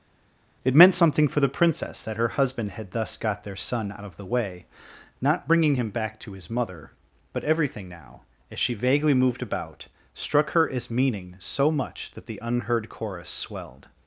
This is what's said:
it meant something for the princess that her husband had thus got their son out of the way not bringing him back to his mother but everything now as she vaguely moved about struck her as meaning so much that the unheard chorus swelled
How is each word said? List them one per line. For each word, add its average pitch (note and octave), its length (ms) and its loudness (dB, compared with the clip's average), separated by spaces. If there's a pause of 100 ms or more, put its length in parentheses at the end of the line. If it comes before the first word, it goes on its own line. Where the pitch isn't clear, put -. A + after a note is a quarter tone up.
(640)
it C3 120 4
meant F#3 180 10
something D3+ 320 4
for C#3+ 140 0
the C3+ 80 4
princess - 540 0
that A2 160 -6
her A#2 120 0
husband A#2+ 420 0
had G2 200 -10
thus A2+ 240 -4
got G#2 280 -4
their G2 120 -8
son G#2 420 -4
out G2+ 60 -10
of G2 120 -12
the G2+ 100 -10
way F#2+ 400 -2 (560)
not D3 260 0
bringing D#3 280 4
him A#2+ 160 0
back A2 300 -4
to - 120 -10
his F#2+ 180 -10
mother G#2 400 -4 (420)
but - 120 -4
everything D3 440 -2
now D2 340 -14 (280)
as A2 80 -8
she - 160 -2
vaguely C#3 400 4
moved B2+ 300 2
about E2+ 420 -6 (280)
struck - 400 0
her E3 140 4
as - 220 -4
meaning A2 480 0
so - 320 0
much C3 440 -4
that - 120 -12
the A2 160 -8
unheard A#2 460 0
chorus F#2+ 420 -6
swelled E2 560 -8 (220)